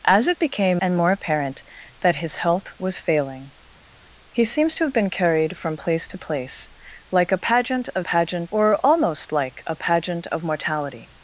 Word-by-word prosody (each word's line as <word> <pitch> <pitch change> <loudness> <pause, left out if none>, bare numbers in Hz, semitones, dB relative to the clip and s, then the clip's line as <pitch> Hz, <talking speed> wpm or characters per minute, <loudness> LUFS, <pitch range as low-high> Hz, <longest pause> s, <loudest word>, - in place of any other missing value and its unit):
As 200 +6 +6
it 355 -1 +1
became 195 - +1
and 180 -1 +1
more 175 +2 +3
apparent 150 -7 -3 0.4
that 175 -4 +3
his 165 +1 +2
health 175 +2 -1
was 185 0 +2
failing, 135 -3 -2 0.8
he 235 - +1
seems 305 +8 +3
to 330 - +1
have 295 - 0
been 220 -6 +1
carried 170 -1 +1
from 160 -2 -5
place 165 0 -1
to 185 - -5
place 140 -7 -1 0.4
like 180 0 +2
a 190 - +3
pageant 245 +4 +1
of 185 -1 -2
pageant 170 -1 -1
or 215 0 +3
almost 275 - +3
like 135 -4 -2
a 160 - -3
pageant 170 +1 -1
of 165 - -5
mortality. 150 -5 -4
175 Hz, 175 wpm, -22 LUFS, 155-200 Hz, 0.8 s, As